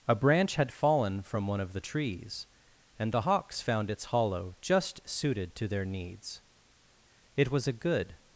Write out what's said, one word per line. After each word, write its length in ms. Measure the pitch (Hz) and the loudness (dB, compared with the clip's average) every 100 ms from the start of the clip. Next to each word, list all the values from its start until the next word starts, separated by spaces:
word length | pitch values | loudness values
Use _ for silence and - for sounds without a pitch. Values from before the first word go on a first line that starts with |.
| - | 2
A 80 | |
branch 400 | 110 131 160 190 | 4 6 6 4
had 160 | - 131 | 2 0
fallen 500 | - 147 151 104 98 | 2 4 4 2 -2
from 260 | 92 110 101 | -4 -2 0
one 120 | 101 | -2
of 140 | 92 | -2
the 80 | 95 | -6
trees, 680 | - 151 139 90 110 - - _ _ _ _ - | -4 -4 -2 -4 -10 -12 -14 _ _ _ _ -4
and 140 | 110 | 0
the 100 | 117 | 0
hawks 420 | 135 196 - - | 2 0 0 -6
found 280 | - 110 104 | 0 0 0
its 160 | 104 | -4
hollow 500 | - 120 110 90 92 90 | 0 2 2 0 -6 -10
just 460 | - 185 180 - - | 2 2 2 -10 -10
suited 460 | - 147 113 90 | -4 -2 -2 -4
to 140 | - 107 | -6 -4
their 160 | 101 | -2
needs. 560 | 95 95 87 98 - - _ _ _ _ _ _ _ _ _ | -2 -4 -8 -12 -14 -16 _ _ _ _ _ _ _ _ _
It 160 | - 135 | 0 2
was 160 | 139 131 | 2 0
a 60 | |
good 440 | 123 170 139 87 - _ | -2 0 0 -2 -8 _